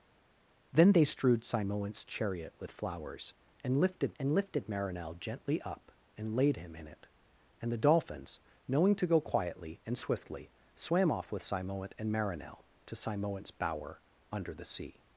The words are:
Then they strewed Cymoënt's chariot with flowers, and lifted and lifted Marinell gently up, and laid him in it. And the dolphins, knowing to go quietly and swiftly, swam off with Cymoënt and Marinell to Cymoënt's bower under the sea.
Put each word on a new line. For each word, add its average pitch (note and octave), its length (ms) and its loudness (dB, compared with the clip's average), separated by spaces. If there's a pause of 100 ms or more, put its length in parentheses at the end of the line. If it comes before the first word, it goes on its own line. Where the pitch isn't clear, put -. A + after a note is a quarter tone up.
(720)
Then F3 200 10
they E3 120 8
strewed B2 360 6
Cymoënt's G2+ 640 -2
chariot F#2 540 -4
with F#2 120 -10
flowers, D#2+ 600 -6 (300)
and C3 180 2
lifted F3+ 380 0
and C#3 160 0
lifted E3+ 340 -2
Marinell F#2 460 -4
gently A#2 480 -4
up, - 300 -10 (240)
and A2 200 -6
laid C#3 200 2
him E2+ 180 -12
in D#2+ 140 -12
it. - 180 -20 (540)
And A#2+ 100 -4
the A#2 80 -2
dolphins, A2+ 640 2 (260)
knowing F3+ 300 4
to F#3+ 100 0
go D#3+ 140 4
quietly F2 680 -4
and A#2 120 -2
swiftly, - 520 -4 (240)
swam F3+ 360 2
off G2+ 220 -2
with G2+ 100 -4
Cymoënt F#2+ 560 -4
and A2 140 -2
Marinell F#2+ 520 -4 (220)
to - 80 -8
Cymoënt's G2+ 560 -4
bower D#2 500 -4 (320)
under G2 220 -6
the - 100 -12
sea. - 380 -2 (140)